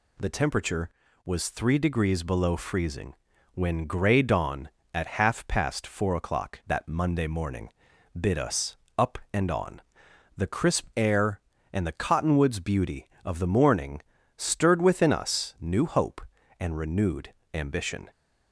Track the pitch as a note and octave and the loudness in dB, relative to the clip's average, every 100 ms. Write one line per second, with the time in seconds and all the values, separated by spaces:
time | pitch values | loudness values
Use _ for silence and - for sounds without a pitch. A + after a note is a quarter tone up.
0 | _ - F#2+ - D3 A2+ - E2+ E2 _ | _ -6 -6 0 0 0 -2 -4 -4 _
1 | _ _ - F2 - - A2+ C#3+ D#3 A#2+ | _ _ -4 -4 -4 -2 2 4 2 2
2 | G2 F#2 E2+ F2+ F2 E2+ - F#2+ E2+ C#2+ | 2 2 0 2 2 0 -2 -2 -2 -6
3 | G#1 - _ _ _ - F2+ E2 D#2 F2+ | -12 -16 _ _ _ -4 -2 -2 -4 0
4 | G2 B2+ C3 G2 D2 C#2 - _ _ E2+ | 4 4 4 2 2 -6 -12 _ _ -6
5 | D#2+ - G#2+ - - G#2+ C#2+ - - - | -4 2 2 2 -2 0 0 -4 -14 -4
6 | G2 E2+ - C#2 - - - D#2 - D#2+ | 0 0 -2 -6 -6 -16 -4 -4 -2 -2
7 | F2+ E2+ D#2+ D#2+ D#2 A#1+ A1 _ _ _ | 0 0 -2 -4 -4 -8 -14 _ _ _
8 | _ F2+ G2+ D#2+ B1 - - - _ - | _ -2 0 0 -2 -4 -6 -10 _ 0
9 | A#2 - - G3+ F#3+ C3 - - _ _ | 0 -2 -6 -2 0 -2 -6 -14 _ _
10 | - - _ - G2 - F3 - - - | -20 -20 _ -4 -4 0 0 0 -4 0
11 | G#2+ G#2 G#2+ G#2 _ _ _ - E2 - | 2 4 2 -2 _ _ _ -4 -4 -4
12 | - D#3+ D#3 C#3+ C#3 G#2+ F2 G2 F2 C#2 | 0 2 4 4 4 0 0 0 0 -4
13 | - _ - E2+ F2+ G#2 C#3+ G2 C#2 C#2+ | -12 _ -8 -2 0 4 4 4 -2 -12
14 | _ _ _ _ - - E3 F3 F#3 F3 | _ _ _ _ -6 2 4 6 4 4
15 | D#3+ F#2+ - - - - E2 F#2+ D#3 C3+ | 4 2 -2 -6 -6 -8 -2 0 2 0
16 | C#2+ - - _ _ _ F2 D#2 D#2+ F2+ | -2 -6 -18 _ _ _ -6 -4 -2 0
17 | G#2 C#2 - _ _ E2 C#2+ E2 - - | 0 -2 -10 _ _ -6 -4 -4 -6 -10
18 | - _ _ _ _ | -14 _ _ _ _